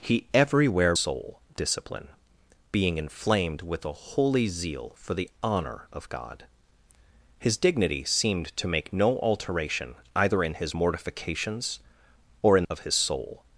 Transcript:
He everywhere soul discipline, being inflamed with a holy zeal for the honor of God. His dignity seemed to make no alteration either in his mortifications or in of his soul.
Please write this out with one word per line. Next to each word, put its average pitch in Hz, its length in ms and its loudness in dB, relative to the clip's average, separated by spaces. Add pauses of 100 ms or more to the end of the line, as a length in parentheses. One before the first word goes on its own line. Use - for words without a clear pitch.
He - 300 0
everywhere 120 600 4
soul 71 500 -4 (140)
discipline, - 500 -6 (640)
being 92 280 2
inflamed 82 640 -2
with 82 220 -6
a 73 80 -4
holy 131 540 0
zeal 82 480 -6
for - 180 -10
the 90 160 -4 (140)
honor 90 480 -2
of - 180 -12
God. - 380 -12 (920)
His 113 160 0
dignity 92 480 2
seemed 92 520 -2
to 95 120 -4
make 80 240 -2
no 104 260 2
alteration 85 760 -2 (200)
either 95 300 2
in 78 100 -2
his 82 220 -6
mortifications 85 1040 -4 (640)
or 101 160 8
in 87 120 4
of - 120 2
his 73 140 -4
soul. - 500 -4 (120)